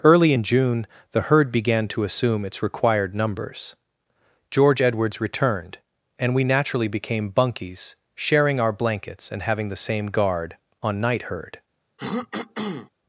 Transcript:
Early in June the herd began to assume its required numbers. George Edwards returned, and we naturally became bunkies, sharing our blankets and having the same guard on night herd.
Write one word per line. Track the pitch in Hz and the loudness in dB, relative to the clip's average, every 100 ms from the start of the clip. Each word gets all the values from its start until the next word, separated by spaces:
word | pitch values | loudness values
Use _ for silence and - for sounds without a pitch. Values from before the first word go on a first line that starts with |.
Early | 156 175 165 | 8 8 6
in | 135 | 4
June | 107 123 131 117 110 - _ | 4 2 4 0 -4 -14 _
the | 110 | -2
herd | 95 156 139 | 4 4 4
began | 117 110 113 110 | 0 2 0 0
to | - | -2
assume | 101 - 120 110 | -4 0 0 0
its | 98 - | -4 -4
required | 104 - 120 107 98 | -6 0 2 2 0
numbers. | 104 110 95 - - - - _ _ _ _ _ _ _ | -2 -4 -4 -8 -12 -18 -20 _ _ _ _ _ _ _
George | - 143 131 | 4 4 6
Edwards | 123 110 113 - | 2 2 -4 -2
returned, | 110 - 135 98 85 - _ _ _ - | -6 0 0 0 -8 -20 _ _ _ -4
and | 123 | -2
we | 127 | 0
naturally | 127 135 143 127 110 | 2 2 0 -2 -2
became | 104 - 113 104 | -4 -4 -4 0
bunkies, | 98 127 - 92 90 - - _ | 0 0 -2 -12 -10 -12 -14 _
sharing | - - 151 147 135 | -8 0 2 2 2
our | 113 | -2
blankets | 104 117 104 - 95 - | 0 -2 -2 -8 -12 -10
and | 107 | -6
having | 104 107 104 | -4 -2 -2
the | 95 | -4
same | - 110 104 | -4 -4 -2
guard | 104 101 87 82 - _ _ | 0 0 0 -6 -12 _ _
on | 110 101 | -4 -2
night | 117 117 | -2 -2
herd. | - 87 - - _ _ _ _ - 226 247 - 233 - 214 147 101 _ | -6 -10 -10 -18 _ _ _ _ -8 -6 -6 -12 -10 -8 -8 -8 -12 _